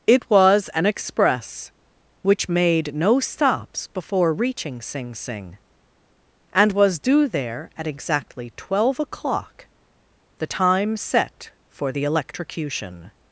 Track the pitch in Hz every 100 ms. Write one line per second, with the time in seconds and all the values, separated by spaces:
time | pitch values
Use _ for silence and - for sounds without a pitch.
0 | - 247 - 202 190 208 - - 190 -
1 | - - 175 127 - - - _ _ _
2 | _ _ 190 202 - 175 175 165 151 151
3 | 175 262 - - 277 143 - - - 190
4 | - 196 170 160 247 - 156 123 - 139
5 | 123 113 - 107 92 92 _ _ _ _
6 | _ _ _ _ _ 185 208 196 202 170
7 | 247 294 285 156 123 120 165 - 160 143
8 | - 147 - - 120 - - 196 233 269
9 | 302 - 285 190 - - - _ _ _
10 | _ _ _ _ 156 - 185 185 208 220
11 | - 233 - _ - _ _ - 139 135
12 | 143 156 - - 170 - 151 - 95 90
13 | 90 _ _